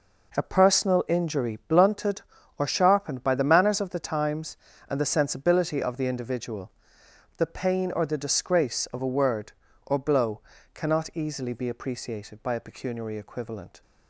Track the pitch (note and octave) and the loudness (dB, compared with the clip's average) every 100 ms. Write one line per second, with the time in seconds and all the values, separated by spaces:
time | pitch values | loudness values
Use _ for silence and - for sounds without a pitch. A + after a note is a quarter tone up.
0 | _ _ _ - - - F#3+ - G3+ F#3 | _ _ _ -6 -2 4 6 6 2 0
1 | - F3 E3 D3+ A#2+ G#2+ _ E3 G3 G#3 | 2 0 0 -2 -2 -6 _ 4 6 2
2 | G#3 G3 _ - _ - C#3+ - F#3 G3 | -4 -4 _ -20 _ -6 -4 2 4 4
3 | - C3 C3+ C3 C#3 E3 G3+ G3+ F#3+ F3 | 0 -4 0 0 6 6 4 0 -4 -6
4 | - D#3 D3+ D3+ D#3+ - _ - - C#3+ | -6 -2 -2 -4 -8 -16 _ -20 -8 -4
5 | C#3+ E3 C#3+ C#3 F3 F3 E3+ D3 B2+ B2 | 0 0 0 0 2 2 2 -2 -2 -2
6 | B2+ B2 A#2+ B2+ - G#2+ F#2 _ _ _ | -2 -2 -4 -6 -4 -8 -10 _ _ _
7 | - - _ _ E3 - F#3 F#3 F#3 - | -20 -20 _ _ -4 0 0 0 0 -2
8 | D#3 D3+ C#3 - - F3+ C3 - - C3 | -2 -2 -2 -4 2 2 2 -2 -6 -4
9 | C3 C3 C#3 A2 G#2 _ _ _ - C#3+ | -2 2 2 0 -6 _ _ _ -4 -2
10 | C#3 C#3+ A#2 G#2+ _ - _ - D#3 D#3+ | 2 2 2 -4 _ -20 _ -6 -2 -2
11 | D#3+ E3 D3+ D3 B2 A#2 B2 A#2 C3+ A#2+ | -2 -6 -6 -4 -6 -4 -4 -4 -6 -8
12 | - A2 G2+ G#2+ B2+ A#2 - - C3 A#2 | -8 -8 -10 -10 -6 -6 -8 -10 -8 -6
13 | A2 G#2+ G2+ - A2+ A2 F2+ - _ _ | -6 -8 -8 -10 -8 -10 -12 -20 _ _